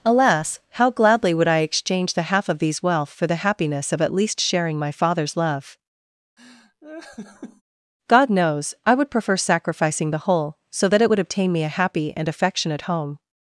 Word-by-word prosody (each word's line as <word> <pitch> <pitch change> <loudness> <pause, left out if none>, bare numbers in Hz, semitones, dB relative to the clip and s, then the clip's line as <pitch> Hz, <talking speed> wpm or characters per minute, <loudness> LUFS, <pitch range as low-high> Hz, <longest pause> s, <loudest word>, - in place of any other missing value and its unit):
Alas, 230 -9 +3
how 245 +1 +3
gladly 225 -5 +3
would 165 0 +2
I 165 -1 +4
exchange 180 +4 -1
the 175 - -1
half 195 +3 -1
of 175 - -1
these 155 -1 -2
wealth 165 -5 -1
for 170 - -4
the 170 +1 -3
happiness 160 -9 -2
of - - -2
at - - 0
least 205 +4 -1
sharing 170 -5 0
my 145 0 -4
father's 165 0 -2
love. 150 -5 -3 2.3
God 245 +1 +6
knows, 160 -6 0
I 230 - +7
would 285 +2 -1
prefer 210 -5 0
sacrificing 165 -3 0
the 155 -1 -5
whole, 155 -5 -1
so 195 - +1
that 210 +3 +4
it 230 - +4
would 220 -2 +2
obtain 190 +1 -1
me 165 -2 -1
a 155 -1 -6
happy 175 -5 -1
and 160 0 -5
affectionate 165 -3 -2
home." 150 -5 -5
170 Hz, 180 wpm, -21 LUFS, 155-195 Hz, 2.3 s, I